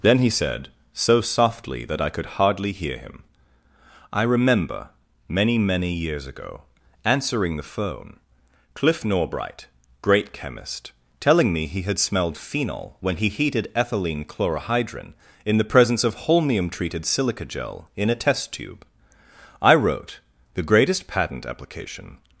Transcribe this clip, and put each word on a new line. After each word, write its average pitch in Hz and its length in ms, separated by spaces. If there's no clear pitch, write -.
Then 120 160
he 127 120
said, 65 400
so 117 280
softly 107 640
that 76 160
I 76 80
could - 320
hardly 98 300
hear 80 260
him, - 240
"I 104 120
remember, 117 640
many, 110 320
many 90 340
years 78 320
ago, 50 380
answering 113 500
the 76 160
phone, 80 480
Cliff 160 300
Norbright 80 640
great 101 320
chemist - 580
telling 143 340
me 80 140
he 87 160
had 95 160
smelled 87 360
phenol 80 640
when 92 180
he 104 120
heated 135 460
ethylene 90 500
chlorohydrin - 880
in 107 120
the 107 140
presence 120 320
of 113 120
holmium 131 460
treated 85 340
silica 127 400
gel 58 500
in 104 140
a 117 60
test - 360
tube. 60 320
I 127 140
wrote 90 440
the 92 80
greatest 120 420
patent 78 400
application - 760